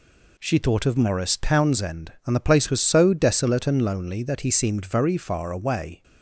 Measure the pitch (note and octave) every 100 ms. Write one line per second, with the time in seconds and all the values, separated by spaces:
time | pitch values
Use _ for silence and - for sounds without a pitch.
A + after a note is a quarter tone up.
0 | _ _ _ _ - D#3 C3 A2 C3+ B2
1 | A2 F#2 F2+ - - D3+ D3+ C3 F#2+ E2
2 | D#2+ - - A#2+ - D3+ - C3 - D#3+
3 | F3+ F3 B2 - B2+ B2 - C#3 A2 G2
4 | F2 G2 B2 C#3 B2+ - A2+ G#2 G2 A#2
5 | D3+ F3+ - F2 E2+ F2+ A#2 A#2 D#2+ -
6 | _ _